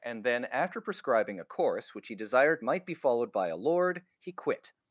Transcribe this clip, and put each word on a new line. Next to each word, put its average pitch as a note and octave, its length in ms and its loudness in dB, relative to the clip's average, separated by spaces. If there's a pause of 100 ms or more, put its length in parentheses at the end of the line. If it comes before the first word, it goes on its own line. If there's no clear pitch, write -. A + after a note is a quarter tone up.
and A2+ 200 -8
then B2 240 0
after F#3 360 -4
prescribing G#2+ 580 0
a E2 60 -10
course A2+ 500 -2
which - 140 -12
he A2+ 60 -8
desired B2+ 480 2
might D#3+ 240 -2
be E3+ 100 -8
followed A#2+ 380 0
by F#2+ 160 0
a E2 80 -4
Lord, F3 460 0 (160)
he F3+ 140 -14
quit." - 400 -6 (180)